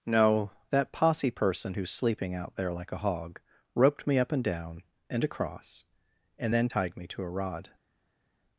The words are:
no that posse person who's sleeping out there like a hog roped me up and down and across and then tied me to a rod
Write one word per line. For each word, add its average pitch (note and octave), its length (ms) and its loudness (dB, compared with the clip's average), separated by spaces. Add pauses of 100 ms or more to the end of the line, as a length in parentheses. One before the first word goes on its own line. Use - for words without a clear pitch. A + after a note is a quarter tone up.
no A2 440 4 (220)
that C#3 200 2
posse D#3 400 2
person G2 440 0
who's F#2 180 -2
sleeping G#2 420 0
out F2+ 220 -8
there F#2 160 -2
like F2 200 -6
a F#2 80 -6
hog E2+ 420 -4 (340)
roped C3+ 320 4
me C#3+ 100 2
up B2+ 140 0
and C3+ 120 0
down E2 400 -4 (260)
and A#2+ 140 -2
across - 640 -6 (560)
and A2+ 140 0
then A#2 160 2
tied F#2+ 300 -2
me F2 100 -12
to - 160 -8
a F2+ 80 -6
rod F2+ 400 -6 (880)